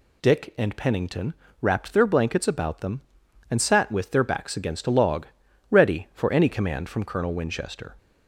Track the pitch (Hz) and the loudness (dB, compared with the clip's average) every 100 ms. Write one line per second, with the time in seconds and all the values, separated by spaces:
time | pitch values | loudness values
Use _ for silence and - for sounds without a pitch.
0 | _ _ 123 - - - 107 - 131 98 | _ _ 2 2 0 -4 -4 -2 -2 -2
1 | 90 92 107 - _ _ 107 92 - 196 | -4 -6 -8 -10 _ _ 0 0 0 2
2 | 226 156 117 180 - 147 80 - 95 127 | 4 4 2 0 -2 -2 -4 -4 -6 -8
3 | _ _ _ _ _ 117 - 208 - 101 | _ _ _ _ _ -4 2 2 2 -4
4 | 90 135 123 - - - 90 82 - 123 | 0 0 0 -4 -6 -8 -6 -6 0 2
5 | 104 76 - _ _ _ _ 202 123 80 | 2 0 -8 _ _ _ _ 6 6 2
6 | - - 117 139 160 - 95 69 87 - | -6 -4 0 2 2 0 -2 -4 -6 -8
7 | 101 92 87 85 82 - - - - - | -6 -4 -4 -4 -6 -8 -10 -12 -16 -18
8 | _ _ | _ _